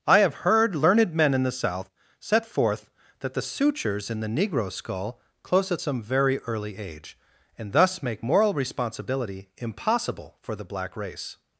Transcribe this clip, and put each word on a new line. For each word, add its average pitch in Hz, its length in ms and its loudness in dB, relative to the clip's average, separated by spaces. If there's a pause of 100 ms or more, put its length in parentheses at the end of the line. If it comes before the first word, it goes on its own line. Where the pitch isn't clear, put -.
I 175 120 8
have 180 160 4
heard 220 400 2
learned 180 380 4
men 156 200 4
in 131 100 2
the 127 80 0
South 95 380 -2 (300)
set 226 260 2
forth 110 440 0 (300)
that 131 140 -4
the 131 80 -2
sutures 120 680 -2
in 110 100 -4
the 110 80 -4
Negro 123 440 0
skull 101 480 -6 (240)
close 190 280 2
at 175 100 -2
some 131 220 -2
very 131 380 0
early 107 380 -6
age, 82 400 -10 (400)
and 104 160 -8
thus 175 280 4
make 120 220 -4
moral 190 320 2
responsibility 120 1040 -4
impossible 113 840 -4
for 110 140 -6
the 98 100 -10
black 92 320 -6
race. 98 420 -10 (220)